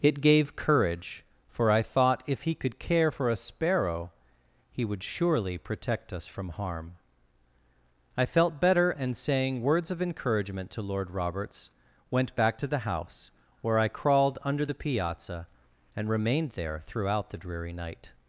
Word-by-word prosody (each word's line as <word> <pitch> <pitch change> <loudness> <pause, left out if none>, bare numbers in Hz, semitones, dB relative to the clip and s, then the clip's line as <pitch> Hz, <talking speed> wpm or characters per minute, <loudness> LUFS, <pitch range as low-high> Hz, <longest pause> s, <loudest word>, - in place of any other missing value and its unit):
It 145 0 +5
gave 150 0 +6
courage 85 - +1 0.3
for 115 -2 +2
I 110 +1 +5
thought 130 +2 +3
if 140 -2 -2
He 165 0 0
could 130 -3 -4
care 165 -2 +3
for 130 -3 -1
a 115 - +2
sparrow, 115 - -1 0.6
He 120 - -2
would 105 -3 -5
surely 120 - +1
protect 75 - -4
us - - -6
from 95 -2 -8
harm. 85 -2 -6 1.2
I 130 - +3
felt 165 +2 +2
better 180 -1 +6
and 130 -5 -3
saying 130 -3 +1
words 160 +7 +2
of 180 -1 -4
encouragement 105 - -2
to 110 - -6
Lord 100 -3 -4
Roberts, 95 +2 -5 0.4
went 130 -1 +1
back 115 -1 +3
to 145 - -2
the 140 0 -1
house 100 - -4 0.3
where 110 -1 +2
I 110 0 +4
crawled 140 +1 +3
under 145 +1 0
the 145 -1 -3
piazza 85 - -3 0.5
and 105 0 -3
remained 120 +7 +1
there 80 -6 -5
throughout 105 -2 -2
the - - -9
dreary 85 -1 -7
night. 85 -1 -10
115 Hz, 160 wpm, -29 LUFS, 95-145 Hz, 1.2 s, gave